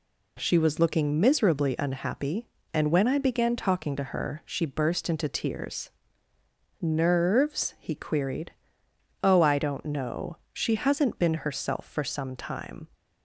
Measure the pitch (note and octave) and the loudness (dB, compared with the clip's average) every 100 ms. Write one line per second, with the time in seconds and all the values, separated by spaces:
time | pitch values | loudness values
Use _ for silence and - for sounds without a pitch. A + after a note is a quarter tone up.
0 | _ _ _ - - E3+ D#3 D3+ E3 E3 | _ _ _ -10 0 2 2 2 2 2
1 | D3 D3+ G#3+ D4+ G3+ D3 C#3+ - C#3 C3 | 0 2 2 4 2 2 0 0 -4 -4
2 | B2+ B2+ C#3 F#3+ - _ _ D#3 D3+ E3+ | -6 -4 -4 -4 -8 _ _ 0 2 4
3 | A3+ C#4 C4 A#3 A#3 A#3 - F3+ - C#3 | 4 2 0 0 0 0 0 0 -2 -4
4 | C#3 C#3+ C3 D3+ - - C#3+ - D#3 F3+ | -4 -4 -4 -6 -10 -4 -4 0 0 0
5 | - D#3+ D3 - D3 C2+ - - - _ | -2 -2 -2 -4 -4 -4 -8 -8 -12 _
6 | _ _ _ _ _ _ _ _ E3 D#3 | _ _ _ _ _ _ _ _ -2 2
7 | E3+ F3 F3 A3 D4+ - - - - D3+ | 4 4 4 4 2 -2 -8 -8 -8 -8
8 | - D3+ C3+ C3 E3 _ _ _ _ _ | -2 -2 -2 -6 -8 _ _ _ _ _
9 | _ _ G3 F#3 D#3 C#3+ D3 C#3 D#3 D3 | _ _ 4 6 6 4 0 -2 -4 -4
10 | B2 - - D#3+ _ - - A3 C4+ C#4+ | -2 -4 -6 -10 _ -6 -2 0 0 2
11 | C4+ - E3+ D#3+ D3 - - - - - | 0 2 0 0 -4 -4 -4 -4 -4 -6
12 | C#3 - C3 B2+ - C3+ - - D#3+ _ | -4 -6 -6 -8 -8 -8 -8 -12 -16 _
13 | _ _ | _ _